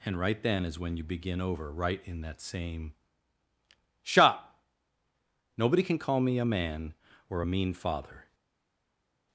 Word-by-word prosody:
And 95 -5 -3
right 105 +4 0
then 100 -6 +1
is 85 -2 -6
when 85 -1 -5
you 80 - -7
begin 90 +2 -5
over 85 -5 -4
right 90 +5 -2
in 85 -4 -9
that 80 -1 -11
same 80 -4 -8 1.1
shop! - - +6 0.9
Nobody 120 +11 +4
can 175 -3 0
call 135 -2 +1
me 130 -1 +2
a 120 - 0
man 80 -8 -2 0.3
or 85 - -3
a - - -2
mean 95 +1 0
father. 90 - -6
90 Hz, 150 wpm, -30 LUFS, 85-105 Hz, 1.1 s, shop